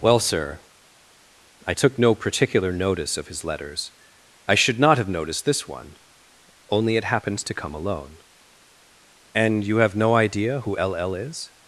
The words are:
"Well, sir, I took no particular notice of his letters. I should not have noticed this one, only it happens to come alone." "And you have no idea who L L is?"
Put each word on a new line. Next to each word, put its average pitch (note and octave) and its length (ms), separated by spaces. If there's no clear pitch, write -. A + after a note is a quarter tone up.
"Well, A#2 180
sir, D2 420
I F2 80
took - 240
no A#2 160
particular G2 600
notice F2+ 420
of D2 120
his D#2 180
letters. D2 460
I G2+ 100
should A2+ 220
not D3 200
have G#2 100
noticed D#2+ 380
this C#3+ 200
one, C2 320
only A2 300
it A2+ 80
happens G#2 380
to G#2+ 100
come D2+ 200
alone." D#2 440
"And A2 320
you G#2+ 120
have G#2+ 180
no A2+ 200
idea A2 440
who G2+ 180
L F#2+ 200
L F2+ 180
is?" A#2+ 380